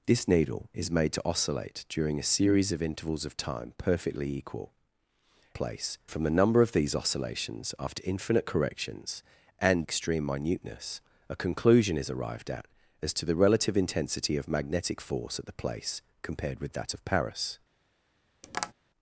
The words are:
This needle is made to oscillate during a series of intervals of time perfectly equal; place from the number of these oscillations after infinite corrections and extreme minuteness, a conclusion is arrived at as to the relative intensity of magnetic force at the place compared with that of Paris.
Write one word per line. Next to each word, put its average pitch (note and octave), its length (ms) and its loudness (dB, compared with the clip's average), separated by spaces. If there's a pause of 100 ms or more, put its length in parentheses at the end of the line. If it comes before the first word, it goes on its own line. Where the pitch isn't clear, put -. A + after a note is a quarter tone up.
This A#2+ 200 4
needle D2 460 2
is - 160 -6
made D#2+ 240 2
to - 100 -2
oscillate C2 640 -2
during D2+ 300 0
a C#2+ 160 0
series G2 380 4
of D#2+ 100 -2
intervals D#2+ 420 -4
of D2+ 140 -8
time B1 400 -6
perfectly C#2+ 580 0
equal; A1 380 -10 (840)
place - 420 -6 (120)
from D#2 140 -4
the D#2 140 4
number A2+ 260 6
of A2+ 100 2
these D2+ 220 2
oscillations A#1 840 -4
after - 280 -8
infinite G2 400 2
corrections - 760 -4 (360)
and F2+ 280 4
extreme D#2+ 440 -2
minuteness, C#2+ 760 -4 (260)
a - 80 -8
conclusion G2+ 600 6
is C2+ 120 -4
arrived A#1 400 -6
at B1 200 -8 (320)
as D#2 140 -4
to - 100 -4
the D#2+ 100 2
relative G2 400 4
intensity D#2+ 600 0
of C#2 100 -4
magnetic D#2 540 -2
force A#1+ 380 -4
at - 60 -10
the - 140 -14
place - 420 -6 (200)
compared D2 400 -6
with C#2+ 100 -6
that - 220 -6
of - 100 -12
Paris. - 560 -2 (1400)